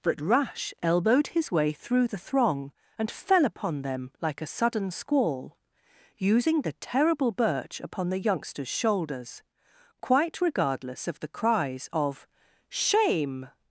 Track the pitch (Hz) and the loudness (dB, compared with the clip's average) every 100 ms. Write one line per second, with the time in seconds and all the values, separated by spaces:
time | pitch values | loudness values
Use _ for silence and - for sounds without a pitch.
0 | 175 - 156 247 262 - - - 170 175 | 0 0 2 2 2 -6 -10 -2 2 2
1 | 180 262 294 339 - 165 151 156 - 254 | 4 4 4 -2 0 2 2 -2 -2 0
2 | 247 185 - 269 226 139 139 _ _ - | 2 -2 -2 0 2 0 -6 _ _ -6
3 | 220 - - 381 269 - 190 147 135 131 | -6 -6 2 4 4 0 -2 -2 -2 -4
4 | 127 _ 160 143 151 - 233 220 196 - | -6 _ -4 -4 -8 0 0 0 -4 -6
5 | - 294 196 131 135 _ _ _ _ _ | 0 2 2 -2 -8 _ _ _ _ _
6 | _ _ 190 226 320 320 170 - - 262 | _ _ 2 4 4 2 0 -6 -4 2
7 | 320 320 254 190 220 139 - - - - | 2 2 0 2 0 0 -4 -12 -10 -4
8 | 180 185 208 180 - - 131 - 226 202 | -2 0 0 -2 -4 -8 -6 -2 0 0
9 | 151 131 120 - _ _ _ _ _ _ | -2 -6 -8 -16 _ _ _ _ _ _
10 | - 262 320 - 359 247 143 131 127 127 | 2 2 2 0 0 2 0 0 -6 -8
11 | - - 147 - 226 214 143 127 - 165 | -8 -8 -10 -2 0 2 0 -4 -6 -2
12 | 143 139 - _ _ _ _ - - 427 | -2 -4 -18 _ _ _ _ -4 2 4
13 | 415 180 139 131 131 _ _ | 4 2 -2 -4 -10 _ _